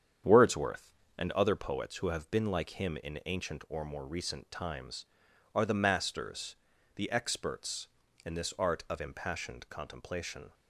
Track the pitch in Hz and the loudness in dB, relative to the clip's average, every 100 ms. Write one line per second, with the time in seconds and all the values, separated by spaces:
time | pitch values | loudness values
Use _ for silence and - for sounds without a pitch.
0 | _ _ 92 113 110 80 65 - - _ | _ _ 10 10 10 6 -2 -6 -16 _
1 | _ - 87 - 101 87 - 67 57 - | _ -6 -2 2 2 2 -2 -4 -6 -4
2 | 92 82 76 110 107 90 82 - 92 76 | -2 -2 -2 0 0 0 -2 -4 -4 -4
3 | 73 76 - 92 - 76 - 78 76 71 | -6 -8 -4 -4 -4 -10 -6 -6 -6 -8
4 | 67 85 - 76 - - 87 71 64 - | -6 -6 -6 -8 -10 -6 -6 -6 -8 -14
5 | - _ _ _ _ - 107 104 101 92 | -14 _ _ _ _ 0 2 4 4 4
6 | - - 53 - - - _ _ _ - | 0 -6 -8 -8 -12 -14 _ _ _ -8
7 | 104 117 - - 82 58 - - - _ | -2 -2 -2 -4 -4 -6 -8 -10 -10 _
8 | _ _ 85 85 80 - 92 80 - 85 | _ _ -6 -4 -4 0 2 2 -4 -6
9 | 76 - 92 82 - 62 - - 69 64 | -6 -6 -6 -4 -8 -12 -12 -12 -10 -12
10 | - 87 80 65 55 _ | -6 -6 -6 -10 -16 _